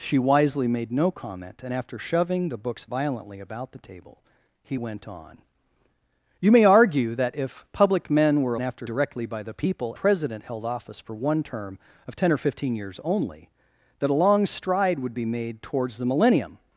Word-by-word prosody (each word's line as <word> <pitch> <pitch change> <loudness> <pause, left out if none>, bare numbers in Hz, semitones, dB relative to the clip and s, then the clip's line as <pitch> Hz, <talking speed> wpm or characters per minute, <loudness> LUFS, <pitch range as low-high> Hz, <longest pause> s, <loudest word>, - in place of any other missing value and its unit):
She 140 - 0
wisely 140 0 +3
made 120 -1 -2
no 155 +9 +2
comment, 95 - -13
and 125 - -8
after 125 -2 -6
shoving 175 +6 -1
the 120 - -7
books 120 +3 -7
violently 125 -7 -5
about 110 +6 -10
the - - -16
table 95 -8 -20 0.4
he 135 - -7
went 115 -5 -7
on: - - -16 1.0
"You 205 +5 +6
may 240 -2 +9
argue 190 - +6
that 125 +2 -1
if 135 -3 -7
public 195 -4 +3
men 150 -1 +4
were 125 -3 -1
after 125 -2 -6
directly 120 0 -3
by 110 -2 -8
the 110 0 -11
people 120 -11 -4
President 150 - 0
held 115 -2 -9
office 115 -3 -7
for 110 - -12
one 150 +7 -1
term 105 -9 -10 0.3
of - - -14
ten 180 - +2
or 155 - +3
fifteen 135 -3 -2
years 100 -4 -9
only, - - -3 0.5
that 140 - 0
a 145 +3 +2
long 205 +2 +5
stride 185 -3 0
would 125 -2 -6
be 120 -1 -5
made 115 -1 -5
towards 125 -4 -3
the 125 +2 -6
millennium. 150 - +3
130 Hz, 185 wpm, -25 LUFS, 115-150 Hz, 1.0 s, may